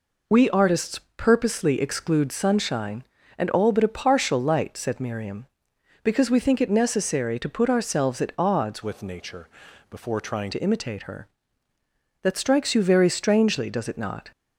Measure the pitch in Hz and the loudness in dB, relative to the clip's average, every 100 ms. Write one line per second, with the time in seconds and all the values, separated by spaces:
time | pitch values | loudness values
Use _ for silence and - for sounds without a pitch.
0 | _ _ _ 226 254 190 196 170 - - | _ _ _ 4 4 4 2 2 -2 -12
1 | _ - - 233 233 - 160 131 139 - | _ -2 4 4 2 0 0 0 -2 -4
2 | - 156 139 - 196 208 - 120 104 107 | 0 0 0 0 0 0 0 -4 -6 -8
3 | - _ _ - 175 175 220 220 214 - | -12 _ _ -6 0 2 4 2 0 0
4 | 262 269 - 131 131 156 107 - - 120 | 2 2 2 0 0 0 -2 -6 -6 -4
5 | 123 113 104 101 - _ _ _ _ _ | -6 -6 -8 -10 -14 _ _ _ _ _
6 | 220 220 240 247 269 262 247 208 233 220 | -2 2 2 2 2 0 2 2 2 0
7 | - 147 117 117 156 - 240 240 - 156 | -2 -2 -2 -4 -6 -2 0 0 0 0
8 | 135 127 151 - 185 180 107 104 107 - | 0 0 -4 0 0 2 -2 -6 -8 -8
9 | 98 90 - 90 - - - - _ 104 | -10 -10 -12 -16 -18 -20 -20 -20 _ -14
10 | - 107 - 110 101 - 180 220 - 101 | -4 -4 -4 -6 -4 -2 -2 -2 -4 -10
11 | - 101 - _ _ _ _ _ _ _ | -10 -14 -16 _ _ _ _ _ _ _
12 | _ _ 190 - - 277 277 226 185 185 | _ _ -4 -2 0 0 2 0 4 6
13 | 180 - - 214 220 202 110 113 - - | 4 2 2 2 2 0 -4 -4 -6 -8
14 | 101 - - _ _ | -8 -8 -14 _ _